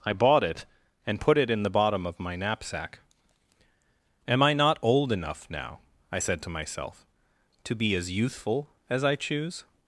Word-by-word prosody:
I - - +1
bought - - +6
it - - -3 0.4
and 105 -1 -3
put 150 0 +5
it 140 -4 +4
in 110 -3 +1
the 100 - +1
bottom 100 -2 +2
of 85 - -9
my 90 0 -6
knapsack. 105 +4 -5 1.3
"Am 125 +3 +3
I 145 +1 +7
not 150 +2 +4
old 130 +3 +3
enough 80 -7 -4
now," - - -9 0.3
I - - -2
said - - -1
to - - -9
myself, 80 -2 -8 0.6
"to 120 - -3
be 110 -3 +1
as 90 0 -3
youthful 120 +6 -2 0.2
as 125 +3 -1
I 140 0 +3
choose?" 155 +4 -4
110 Hz, 175 wpm, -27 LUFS, 95-140 Hz, 1.3 s, I